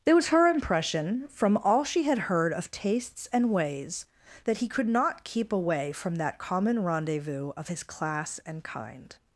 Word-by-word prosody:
It 320 - +8
was 340 -2 +5
her 330 +2 +8
impression, 195 - 0
from 210 -6 +3
all 220 +7 +4
she 330 +4 +1
had 295 -3 +2
heard 170 -5 +1
of 175 - -6
tastes 235 +4 -3
and 245 -1 +3
ways, 150 -4 -2 0.4
that 225 -2 +1
he 240 +2 -3
could 260 +1 -1
not 235 +2 +1
keep 230 -2 -3
away 170 -8 0
from 175 +4 -5
that 155 -3 -3
common 215 +5 0
rendezvous 155 -4 -3
of 155 +2 -10
his 175 -3 -6
class 155 0 -5
and 160 -1 -10
kind. - - -12
185 Hz, 180 wpm, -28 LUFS, 160-240 Hz, 0.4 s, It